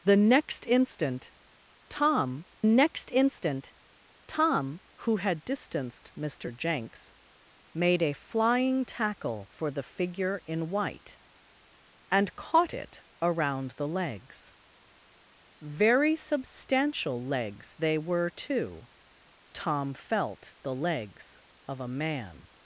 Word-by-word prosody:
The 200 +2 +8
next 245 +8 +5
instant 230 - +1 0.6
Tom 185 - +1 0.2
next 260 +9 +5
instant 240 - +1 0.5
Tom, 185 - +1 0.2
who 225 -2 +3
had 180 -5 -1
distanced 140 - -5
Mister 150 -4 -5
Jenks, 130 -1 -4 0.6
made 175 +1 +3
a 150 -3 +3
flying 250 - +2
tackle 205 - -3
for 155 -2 -3
the 140 -1 -5
figure 185 +4 -3
in 160 0 -4
white, 205 +3 -4 0.9
and 195 0 +4
caught 330 +1 +3
it - - -9 0.2
around 140 -6 0
the 145 -1 -4
legs. 160 - -5 1.1
Very 230 - +4
substantial 270 - 0
legs 120 -6 -4
they 155 0 +2
were, 175 +2 0
too, 265 +6 -4 0.6
Tom 145 -6 -2
felt - - -3
the 135 -2 -4
legs 135 - -4 0.3
of 135 -1 -7
a 125 0 -6
man. 135 - -5
170 Hz, 105 wpm, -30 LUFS, 140-230 Hz, 1.1 s, The